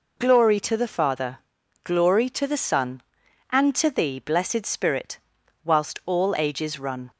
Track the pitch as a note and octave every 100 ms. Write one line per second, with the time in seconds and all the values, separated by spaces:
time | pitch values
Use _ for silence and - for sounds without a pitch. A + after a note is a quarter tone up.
0 | _ _ B3+ B3 A3+ G#3 - A3 A#3 -
1 | D3 C3 B2+ B2+ _ _ _ _ - F3
2 | F3 G3+ B3+ - C#4 D4 - D3 B2+ C3
3 | _ _ _ _ _ C4 C#4+ C4 D#4 -
4 | D#3 C3 - D#3+ F#3 A3+ - - F3 C3+
5 | - - _ _ _ _ D#3+ D#3 D3+ -
6 | - F3 F#3+ F#3 D3+ C#3+ D#3 D3 C3+ B2+
7 | B2+